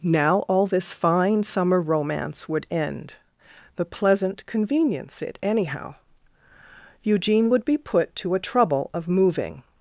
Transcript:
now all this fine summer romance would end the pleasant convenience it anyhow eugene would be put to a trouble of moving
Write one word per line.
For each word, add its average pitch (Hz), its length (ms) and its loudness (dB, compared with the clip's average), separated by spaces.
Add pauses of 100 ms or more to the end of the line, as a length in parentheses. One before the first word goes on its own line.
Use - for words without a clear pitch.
now 165 440 2
all 190 200 2
this 185 260 -2
fine 180 500 2
summer 185 360 0
romance 151 720 -4
would 156 220 -4
end 147 440 -6 (600)
the 175 100 -4
pleasant 196 600 0
convenience 214 800 -2
it - 180 -10
anyhow 156 540 -4 (1040)
eugene 214 480 2
would 240 160 2
be 294 120 2
put - 380 0
to 180 180 -4
a 185 60 0
trouble 185 540 0
of 165 140 -6
moving 165 560 0 (180)